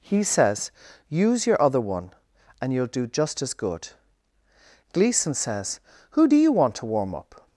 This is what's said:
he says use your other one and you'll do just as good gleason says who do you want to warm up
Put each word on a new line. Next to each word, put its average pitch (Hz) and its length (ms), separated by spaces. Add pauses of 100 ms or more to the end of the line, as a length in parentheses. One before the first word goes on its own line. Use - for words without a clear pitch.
he 202 220
says 117 480 (380)
use 214 380
your 220 140
other 131 200
one 90 300 (500)
and 131 120
you'll 127 140
do 123 200
just 151 340
as 135 120
good 87 360 (1040)
gleason 190 400
says 104 460 (320)
who 311 160
do 294 100
you 311 160
want 143 240
to - 100
warm 104 280
up - 280 (140)